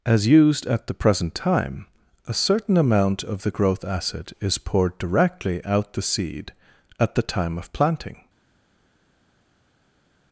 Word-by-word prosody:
As 115 -3 +3
used 150 +3 +6
at 115 -3 -2
the - - -6
present 90 -6 +1
time, - - -2 0.4
a 115 - -4
certain 200 - +2
amount 100 - +3
of 100 -3 -8
the 105 - -1
growth 95 -1 0
acid 95 -3 -5
is 95 -2 0
poured 90 -2 -1
directly 95 - 0
out 100 0 -1
the - - -5
seed - - -3 0.4
at - - 0
the - - +3
time 85 -1 -4
of 90 - -12
planting. 150 +2 -2
105 Hz, 140 wpm, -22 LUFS, 95-145 Hz, 0.4 s, used